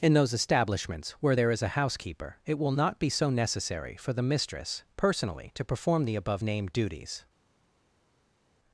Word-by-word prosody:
In 160 Hz, -1 st, +7 dB
those 140 Hz, -5 st, +5 dB
establishments 105 Hz, -8 st, +1 dB
where 145 Hz, -3 st, +4 dB
there 120 Hz, -2 st, +4 dB
is 115 Hz, -, 0 dB
a -, -, -1 dB
housekeeper, 140 Hz, -4 st, -3 dB
it 155 Hz, 0 st, 0 dB
will 145 Hz, -2 st, 0 dB
not 145 Hz, +3 st, +1 dB
be 155 Hz, -, +2 dB
so 150 Hz, 0 st, +2 dB
necessary 115 Hz, -4 st, -1 dB
for 130 Hz, -, -4 dB
the 125 Hz, 0 st, -2 dB
mistress, 140 Hz, +1 st, -1 dB
personally, -, -, 0 dB
to -, -, -4 dB
perform 165 Hz, -3 st, +1 dB
the 110 Hz, -3 st, -2 dB
above 105 Hz, +1 st, -2 dB
named 105 Hz, -3 st, -3 dB
duties. 115 Hz, -5 st, -4 dB
125 Hz, 165 wpm, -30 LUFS, 110-145 Hz, -, In